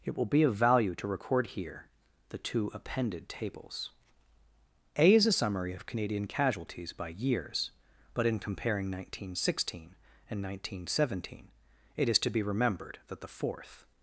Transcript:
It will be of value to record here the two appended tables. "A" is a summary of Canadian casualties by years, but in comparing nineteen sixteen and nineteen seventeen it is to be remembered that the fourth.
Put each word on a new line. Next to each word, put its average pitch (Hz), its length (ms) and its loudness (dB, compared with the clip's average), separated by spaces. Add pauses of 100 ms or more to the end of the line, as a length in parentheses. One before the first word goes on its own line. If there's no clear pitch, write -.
It - 140 -4
will 123 80 0
be 143 180 4
of 123 120 4
value 117 400 6
to - 120 -4
record 117 400 2
here - 400 -8 (420)
the - 100 -8
two - 340 0
appended 104 560 -4
tables. - 640 -8 (1040)
"A" 170 180 8
is 220 140 8
a 226 40 4
summary 98 440 0
of 92 140 -10
Canadian 104 380 -2
casualties 101 680 -2
by 85 160 -6
years, 98 640 -2 (420)
but 117 120 0
in 113 140 2
comparing 101 500 -2
nineteen 95 460 -8
sixteen - 600 -4 (320)
and 104 120 -4
nineteen 95 460 -6
seventeen 120 640 -2 (460)
it 143 100 2
is 113 120 2
to 127 100 0
be 107 120 0
remembered 101 580 0 (100)
that 95 100 -8
the 85 80 -10
fourth. - 580 -8 (180)